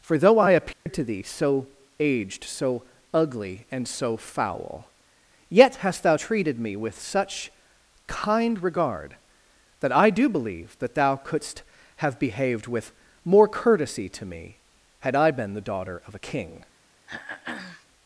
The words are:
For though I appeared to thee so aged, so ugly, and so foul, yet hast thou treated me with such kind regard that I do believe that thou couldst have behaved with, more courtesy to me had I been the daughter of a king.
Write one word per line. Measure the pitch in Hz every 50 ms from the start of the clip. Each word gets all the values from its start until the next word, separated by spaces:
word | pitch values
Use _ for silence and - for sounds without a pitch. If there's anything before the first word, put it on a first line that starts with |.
For | _ - 165
though | 143 165 196 226 220
I | 190 196
appeared | 185 156 - - - _ _ 165 -
to | - 139
thee | 110 107 95 -
so | - - - 160 143 139 135 127 135 - _ _ _ _ _
aged, | 151 147 135 120 101 95 - - -
so | - - - 147 131 127 120 - - _ _ _ _ -
ugly, | 160 160 151 123 113 104 95 92 107 117 _
and | 135 131 120
so | - - - 139 120 113
foul, | 110 - - - - 120 101 87 - - 82 - - - _ _ _ _ _ _ _ _ _ _ _ _ _
yet | 170 202 269 254 -
hast | - - 190 170 - -
thou | 180
treated | 156 147 - - 226 214 180 151 131 117
me | 117 107 98
with | 104 110 110 - -
such | - - - 196 196 190 - - - - _ _ _ _ _ _ _ _ _ _ _
kind | - - - - 202 214 226 233 233 233 190
regard | 170 185 151 180 165 135 104 76 73 71 - - _ _ _ _ _ _ _ _ _ _ _ _
that | - 131
I | 123 147 196 220
do | 185 208 262 285
believe | 196 151 117 110 90 82 82 - - _
that | 131 123 -
thou | 151 139 139 135
couldst | 127 - - 160 147 - - - - - _ _ - - _ _
have | - 156 147 123 -
behaved | 147 123 98 123 135 127 120 110 -
with, | 117 120 113 - - _ _ _ _ _ _ _
more | 170 185 208 214 208
courtesy | - - - 240 226 170 151 - - - 101 90
to | - - 107
me | 92 85 82 85 87 - _ _ _ _ _ _ _ _ _
had | - 135 127
I | 139 156 160
been | 147 127 113 98 98
the | 107
daughter | 98 - 101 95 92 90 90 85 _
of | - 104
a | -
king. | - - - 139 92 80 - - - _ _ _ _ _ _ _ _ - - - - - - - _ - - 196 185 185 175 - _ _ _ _ _